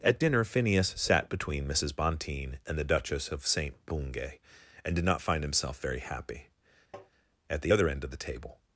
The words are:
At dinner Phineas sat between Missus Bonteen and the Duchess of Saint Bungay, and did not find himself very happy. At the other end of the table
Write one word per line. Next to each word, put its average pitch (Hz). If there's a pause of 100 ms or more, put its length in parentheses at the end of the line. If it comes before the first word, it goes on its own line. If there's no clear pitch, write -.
At 110
dinner 135
Phineas 104
sat -
between 71
Missus 71
Bonteen 71
and 78
the 76
Duchess 71
of 71
Saint 73
Bungay, 65 (480)
and 85
did 85
not 92
find 78
himself 71
very 64
happy. 64 (1000)
At 76
the 80
other 98
end 69
of 67
the -
table - (140)